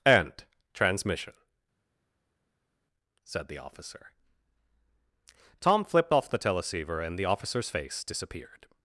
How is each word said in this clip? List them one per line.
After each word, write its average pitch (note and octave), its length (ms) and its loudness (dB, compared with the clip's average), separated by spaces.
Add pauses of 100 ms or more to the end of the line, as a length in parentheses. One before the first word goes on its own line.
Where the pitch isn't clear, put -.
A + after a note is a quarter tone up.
"End G2+ 400 4 (280)
transmission," F#2+ 600 -2 (1900)
said D2+ 240 -10
the D2 100 -10
officer. - 540 -16 (1500)
Tom G3+ 240 4
flipped E3 300 4
off - 180 4
the A#2 80 0
teleceiver E2+ 640 -2
and E2+ 180 -6
the F#2+ 60 -2
officer's G2+ 460 -2
face - 360 -8
disappeared. - 640 -12 (180)